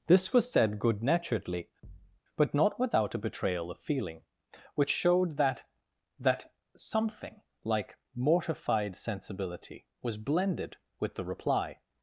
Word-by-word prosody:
This 185 +2 +6
was 245 0 +5
said 105 -1 +4
good 115 -1 +1
naturedly, 115 - 0 0.7
but 150 -1 +2
not 155 +11 +3
without 230 - +1
a - - -1
betrayal 85 -2 -2
of - - -11
feeling 100 - -4 0.5
which 145 -1 +2
showed 175 -3 +3
that 135 -4 +1 0.5
that - - 0 0.2
something 220 -1 0 0.2
like 110 -2 -2 0.2
mortified 130 - +1
sensibility 95 -3 -5 0.2
was 115 -3 -3
blended 170 - -1 0.2
with - - -3
the - - -5
reply. - - -2
135 Hz, 125 wpm, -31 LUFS, 105-175 Hz, 0.7 s, This